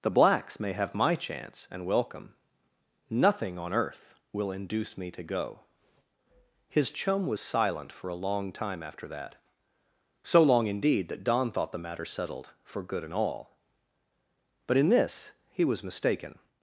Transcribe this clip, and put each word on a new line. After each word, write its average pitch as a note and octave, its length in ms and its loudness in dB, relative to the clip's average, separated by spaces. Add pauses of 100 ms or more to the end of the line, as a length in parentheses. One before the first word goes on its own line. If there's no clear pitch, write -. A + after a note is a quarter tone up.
"The - 100 0
blacks D3 480 4
may G2+ 140 -2
have F#2+ 220 -2
my C3 200 2
chance - 540 -10
and F#2 160 -10
welcome. G#2 480 -2 (720)
Nothing A#2 520 0
on F2 120 -6
earth G2 440 -2 (180)
will G2+ 160 -2
induce G2 480 -4
me F2+ 140 -6
to F#2 100 -12
go." D#2+ 380 -4 (1080)
His D3 220 2
chum G3 380 0
was A2 120 -2
silent F2 540 0
for - 180 -12
a F2 140 -4
long G2 300 -2
time F#2+ 280 -4
after D2+ 280 -10
that D2 260 -10 (880)
so - 180 8
long, A#2+ 280 6
indeed, G2+ 400 2
that - 160 -8
Don A#2+ 260 2
thought E2+ 220 -2
the F2 120 -4
matter E2 200 -6
settled D2+ 460 -6 (120)
for - 180 -8
good F#2 220 -4
and D#2+ 100 -8
all. E2+ 380 -2 (1160)
But C3 100 4
in C#3+ 120 6
this - 440 2 (180)
he F3 140 0
was A#2+ 180 0
mistaken. F#2+ 560 -2 (240)